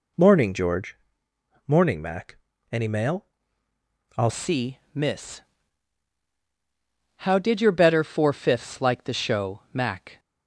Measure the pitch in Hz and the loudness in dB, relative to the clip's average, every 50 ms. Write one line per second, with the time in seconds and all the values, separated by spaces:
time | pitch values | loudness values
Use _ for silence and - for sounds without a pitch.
0 | _ _ _ - 170 202 208 165 120 98 92 - 92 87 87 92 104 - - _ | _ _ _ 4 6 6 6 6 4 0 0 -2 -2 0 -2 -2 -6 -10 -18 _
1 | _ _ _ _ _ _ _ _ _ _ _ _ _ - 143 165 185 156 95 76 | _ _ _ _ _ _ _ _ _ _ _ _ _ 0 2 2 2 2 -2 -4
2 | 78 82 82 90 - - - _ _ _ _ _ _ _ - 117 113 107 107 107 | -8 -8 -10 -10 -12 -14 -20 _ _ _ _ _ _ _ -6 -4 -4 -2 -2 -2
3 | 110 131 170 202 _ _ _ _ _ _ _ _ _ _ _ _ _ _ _ _ | -2 -2 -2 -4 _ _ _ _ _ _ _ _ _ _ _ _ _ _ _ _
4 | _ _ _ - 120 117 - - - - 175 131 120 131 131 _ _ _ _ 139 | _ _ _ -2 -2 -2 -2 -4 -4 -4 -4 -2 -4 -6 -10 _ _ _ _ -4
5 | 147 139 101 - - - - - _ _ _ _ _ _ _ _ _ _ _ _ | -2 -2 -4 -6 -12 -18 -18 -20 _ _ _ _ _ _ _ _ _ _ _ _
6 | _ _ _ _ _ _ _ _ _ _ _ _ _ _ _ _ _ _ _ _ | _ _ _ _ _ _ _ _ _ _ _ _ _ _ _ _ _ _ _ _
7 | _ _ _ _ - 190 185 196 185 226 233 196 226 214 180 156 175 165 165 160 | _ _ _ _ -2 0 0 0 2 0 -2 2 2 2 4 6 4 6 6 4
8 | 156 - - - 151 147 135 - - 156 127 117 - - - - 131 127 123 - | -2 -2 0 2 2 2 0 0 0 0 0 0 -2 -14 -8 -2 0 0 0 0
9 | _ - 120 - - - 117 104 98 95 98 - _ _ - 127 127 113 95 90 | _ -8 -6 -6 -2 -2 -2 -2 -2 -6 -8 -12 _ _ -6 -4 -4 -4 -6 -8
10 | _ - - _ _ _ _ _ _ | _ -20 -20 _ _ _ _ _ _